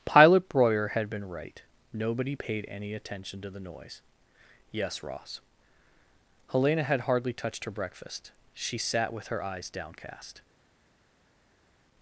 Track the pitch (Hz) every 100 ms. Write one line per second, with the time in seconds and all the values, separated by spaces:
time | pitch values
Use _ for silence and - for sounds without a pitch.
0 | - 151 156 185 - 135 120 107 107 113
1 | 104 107 98 85 - - - _ _ 107
2 | 110 117 131 143 - 107 104 104 104 107
3 | - 98 98 98 101 98 92 73 - -
4 | _ _ _ _ - - _ 107 95 -
5 | 73 65 - - _ _ _ _ _ _
6 | _ _ _ _ - 131 135 160 135 135
7 | 127 123 123 120 113 - - 104 92 -
8 | - - - _ - - - 120 - 113
9 | 113 110 - 113 98 92 - 92 80 -
10 | - - - - _ _ _ _ _ _
11 | _ _ _ _ _ _ _ _ _ _